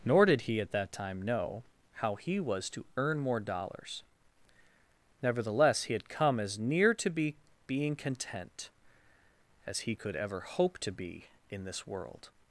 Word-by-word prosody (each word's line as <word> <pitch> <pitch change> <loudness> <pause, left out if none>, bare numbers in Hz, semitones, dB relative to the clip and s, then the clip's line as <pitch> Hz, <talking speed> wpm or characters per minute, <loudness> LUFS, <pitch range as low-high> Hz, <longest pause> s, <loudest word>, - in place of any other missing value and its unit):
Nor 195 +4 +9
did 140 - +6
he 115 0 -1
at 105 - -3
that 100 -3 -1
time 95 -2 -6
know 115 0 -2 0.3
how 110 -3 -1
he 175 - -2
was 95 - -2
to - - -10
earn 150 +4 +2
more 125 -4 +1
dollars. 100 - -6 1.2
Nevertheless 120 +3 +4
he - - -3
had 110 - -4
come 145 -6 +3
as 100 -1 -3
near 165 - +6
to 205 - 0
be 155 -4 -1 0.3
being 145 +3 0
content 135 -2 -6 1.0
as - - -2
he 115 - -2
could 100 -1 -6
ever 100 -2 -3
hope 180 0 +1
to 105 - -3
be 90 -2 -11 0.2
in 100 -2 -8
this 95 - -6
world. - - -10
120 Hz, 165 wpm, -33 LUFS, 105-150 Hz, 1.2 s, Nor